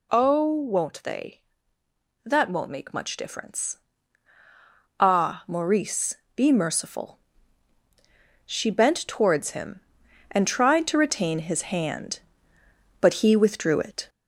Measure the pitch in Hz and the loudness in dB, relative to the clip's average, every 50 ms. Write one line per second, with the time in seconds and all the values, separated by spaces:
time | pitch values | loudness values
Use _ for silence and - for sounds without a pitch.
0 | _ _ - 233 254 277 285 302 302 311 311 302 285 247 196 180 160 143 - - | _ _ 2 4 4 4 4 2 2 0 0 -2 -2 0 0 0 0 -2 -8 -10
1 | - 131 - 50 50 - - _ _ _ _ _ _ _ _ _ _ _ _ _ | -10 -8 -8 -8 -10 -14 -16 _ _ _ _ _ _ _ _ _ _ _ _ _
2 | _ _ _ _ _ 226 277 302 277 175 180 160 143 143 139 135 - - - - | _ _ _ _ _ -2 0 0 0 0 -2 -6 -6 -6 -10 -12 -12 -8 -8 -8
3 | - - - - - - - - - - - - - - - _ _ _ _ _ | -8 -8 -8 -8 -10 -10 -10 -14 -14 -12 -10 -10 -8 -8 -10 _ _ _ _ _
4 | _ _ _ _ _ _ _ _ _ - - - _ _ _ _ _ _ _ _ | _ _ _ _ _ _ _ _ _ -20 -20 -20 _ _ _ _ _ _ _ _
5 | 196 190 185 175 165 156 - - - - 175 170 170 175 208 208 - - - - | 4 4 4 4 2 -2 -4 -10 -10 -6 -6 -4 0 2 0 0 0 -4 -6 -6
6 | - - - _ _ _ _ - 254 302 277 214 165 160 - - - - - - | -6 -6 -8 _ _ _ _ 0 2 4 4 4 2 0 -4 -6 -6 -6 -10 -10
7 | - - - _ _ _ _ _ _ _ _ _ _ _ _ _ _ _ _ _ | -10 -12 -14 _ _ _ _ _ _ _ _ _ _ _ _ _ _ _ _ _
8 | _ _ _ _ _ _ _ _ _ - - - - 226 190 - 220 269 349 - | _ _ _ _ _ _ _ _ _ -10 -8 -4 -2 -2 2 4 2 2 2 -2
9 | - - - - 220 190 160 143 - - - - 82 - - - _ _ _ _ | -6 -10 -2 0 2 2 2 0 -2 -6 -8 -8 -10 -10 -14 -18 _ _ _ _
10 | _ _ _ _ _ _ - 202 190 - - - 247 254 302 330 330 - - 302 | _ _ _ _ _ _ 0 0 0 0 2 2 4 4 4 4 0 0 2 2
11 | 302 302 - - 190 165 160 160 156 170 170 151 - - 196 175 160 147 - - | 2 2 0 -2 -2 -2 -2 -4 -4 -4 -6 -6 -4 -4 -4 -4 -2 -4 -6 -8
12 | - - - - _ _ _ _ _ _ _ _ _ _ _ _ _ _ _ _ | -10 -12 -12 -14 _ _ _ _ _ _ _ _ _ _ _ _ _ _ _ _
13 | - 175 - - - 214 220 214 208 208 208 - - 165 151 - - 214 - - | 4 4 4 6 4 4 6 6 4 2 2 -2 -2 0 0 0 -2 -6 -8 -14
14 | - - _ _ _ | -14 -14 _ _ _